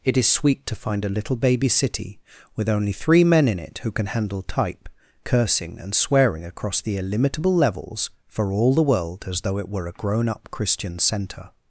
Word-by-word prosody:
It 130 Hz, 0 st, +1 dB
is 125 Hz, -4 st, +5 dB
sweet 135 Hz, +6 st, +3 dB
to 115 Hz, -, -4 dB
find 105 Hz, -1 st, -4 dB
a 100 Hz, -1 st, -3 dB
little 110 Hz, +5 st, -2 dB
baby 125 Hz, +1 st, +2 dB
city, -, -, 0 dB, 0.4 s
with 110 Hz, -, -3 dB
only 105 Hz, -2 st, 0 dB
three 165 Hz, -, +5 dB
men 165 Hz, -4 st, +6 dB
in 105 Hz, -6 st, -1 dB
it 85 Hz, -, -12 dB
who 115 Hz, -, -3 dB
can 105 Hz, 0 st, -3 dB
handle 100 Hz, -2 st, -3 dB
type, -, -, -4 dB, 0.3 s
cursing 110 Hz, -8 st, +1 dB
and 95 Hz, +3 st, -10 dB
swearing 125 Hz, -, +3 dB
across 90 Hz, +2 st, -3 dB
the 105 Hz, -3 st, -4 dB
illimitable 135 Hz, -, 0 dB
levels 135 Hz, -, 0 dB, 0.2 s
for 105 Hz, -3 st, -3 dB
all 115 Hz, +6 st, +3 dB
the 160 Hz, -, +4 dB
world 95 Hz, -, 0 dB
as 90 Hz, 0 st, -3 dB
though 95 Hz, +2 st, -3 dB
it 95 Hz, -2 st, -7 dB
were 95 Hz, -4 st, -5 dB
a -, -, -8 dB
grown 105 Hz, +5 st, -2 dB
up 110 Hz, -1 st, -6 dB
Christian 100 Hz, -3 st, -2 dB
centre. 100 Hz, +1 st, -1 dB
105 Hz, 200 wpm, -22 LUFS, 95-130 Hz, 0.4 s, men